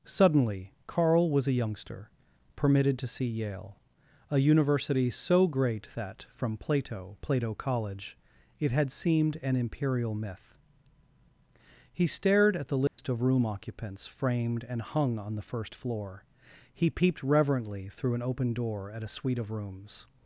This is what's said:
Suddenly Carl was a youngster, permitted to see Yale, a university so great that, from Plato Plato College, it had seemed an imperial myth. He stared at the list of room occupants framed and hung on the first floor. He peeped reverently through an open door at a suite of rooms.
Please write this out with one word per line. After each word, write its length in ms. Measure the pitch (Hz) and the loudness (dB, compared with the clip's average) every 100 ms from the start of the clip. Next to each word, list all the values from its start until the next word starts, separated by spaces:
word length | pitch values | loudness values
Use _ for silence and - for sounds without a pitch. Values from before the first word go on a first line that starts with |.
Suddenly 680 | - - 185 151 117 95 92 _ - | -6 4 6 6 2 -2 -10 _ -6
Carl 420 | - 165 165 175 | 0 4 4 4
was 180 | 143 131 | 2 2
a 60 | |
youngster, 560 | 123 113 107 - 101 104 _ _ _ _ | 0 -2 -6 -10 -14 -14 _ _ _ _
permitted 420 | - 139 139 139 131 | 0 4 4 4 0
to 80 | 123 | -4
see 200 | - 123 | -4 -4
Yale, 500 | 113 107 95 98 - _ _ _ _ _ | -2 -6 -8 -12 -20 _ _ _ _ _
a 80 | 143 | 2
university 720 | 139 156 143 143 - 131 123 | 6 6 4 0 2 0 0
so 340 | - - 180 | -2 2 4
great 440 | 185 135 127 110 - | 4 2 -2 -2 -8
that, 300 | - 98 - - | -10 -10 -12 -20
from 260 | - 117 110 | -6 -4 -4
Plato 600 | - 147 - 104 92 101 | 0 0 0 -10 -10 -12
Plato 320 | - 131 113 | -2 -2 0
College, 640 | 107 - 123 104 98 - - _ _ _ _ | -4 -4 -2 -4 -8 -12 -18 _ _ _ _
it 120 | 147 | 0
had 200 | 131 139 | 0 0
seemed 460 | - 175 160 156 151 | 0 2 4 2 0
an 120 | 135 | -2
imperial 600 | 127 120 - 139 127 117 | 0 0 -2 -2 0 -2
myth. 400 | 107 107 92 - _ _ _ _ _ _ _ _ _ _ _ _ - _ | -4 -6 -10 -18 _ _ _ _ _ _ _ _ _ _ _ _ -20 _
He 140 | - 175 | -2 0
stared 480 | - 190 202 208 | 2 2 4 4
at 140 | 180 139 | 2 -2
the 100 | 135 | 0
list 300 | 139 - - | 0 0 -4
of 120 | 120 | 2
room 240 | 127 131 | 4 4
occupants 640 | 113 101 - - 107 98 - | 2 -2 -10 -10 -10 -10 -14
framed 580 | - 131 123 117 117 117 | -4 -2 0 0 -2 -4
and 140 | 120 | -8
hung 380 | 107 156 139 113 | -2 0 0 0
on 160 | 101 | -4
the 60 | 107 | -8
first 320 | - 120 107 | -6 -8 -8
floor. 500 | - 123 110 101 95 _ _ _ - _ | -8 -6 -6 -8 -14 _ _ _ -20 _
He 160 | - 170 | 0 0
peeped 320 | - 185 - | 2 0 2
reverently 680 | 135 151 143 131 107 101 95 | 2 4 4 0 -2 -8 -10
through 260 | - 127 | -4 -2
an 80 | 120 | 0
open 300 | 123 127 123 | -2 -2 -2
door 360 | 117 117 104 98 | 0 -4 -4 -8
at 140 | 113 | -10
a 40 | 110 | -10
suite 320 | - 131 120 | -4 -2 -2
of 120 | 107 | -4
rooms. 560 | 110 101 95 104 - - _ | -6 -6 -10 -14 -18 -18 _